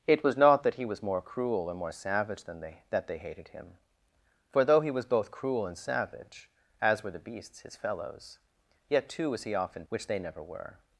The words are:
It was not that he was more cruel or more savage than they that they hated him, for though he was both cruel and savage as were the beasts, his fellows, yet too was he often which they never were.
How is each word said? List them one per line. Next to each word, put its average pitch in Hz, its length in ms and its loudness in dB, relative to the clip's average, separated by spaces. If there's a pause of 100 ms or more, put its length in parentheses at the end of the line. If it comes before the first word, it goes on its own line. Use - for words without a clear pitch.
It 151 160 4
was 131 120 2
not 143 280 8
that 120 120 2
he 127 100 -6
was 107 180 -6
more 95 180 -2
cruel 113 480 -2
or 87 60 -6
more 87 160 -6
savage 101 540 -4
than 85 140 -12
they 80 300 -14
that 95 180 -2
they 85 120 -8
hated 80 300 -12
him, - 240 -18 (760)
for 135 140 6
though 151 160 8
he 151 100 -2
was 127 140 -2
both 113 260 2
cruel 127 360 -2
and 87 100 -8
savage - 720 -6 (320)
as 107 220 4
were 101 80 -8
the 85 80 -12
beasts, 107 400 -14
his - 160 -18
fellows, - 640 -8 (500)
yet 139 180 2
too 160 220 -4
was 113 140 -4
he 107 100 -6
often 92 360 -4
which - 180 -6
they 104 120 -2
never 82 240 -10
were. - 380 -12 (180)